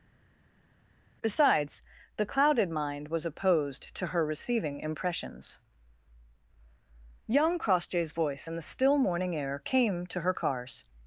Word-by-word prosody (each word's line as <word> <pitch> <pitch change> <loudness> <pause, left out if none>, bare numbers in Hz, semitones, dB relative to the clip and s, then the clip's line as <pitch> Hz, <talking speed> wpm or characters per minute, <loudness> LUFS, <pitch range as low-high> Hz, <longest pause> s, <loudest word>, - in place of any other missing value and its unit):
Besides, 215 - +3 0.3
the 210 - +1
clouded 270 - +3
mind 150 -1 -4
was 165 +1 -1
opposed 160 -5 0
to 180 - -2
her 170 -2 0
receiving 155 -1 -1
impressions. 155 +3 -1 1.7
Young 315 +8 +3
Crossjay's 175 - +1
voice 155 -2 -2
in 165 - -5
the 165 - -5
still 270 - +4
morning 180 - 0
air 140 -1 -3
came 205 - 0
to 180 - -3
her 185 +2 0
cars. 125 -6 -2
170 Hz, 120 wpm, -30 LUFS, 150-210 Hz, 1.7 s, still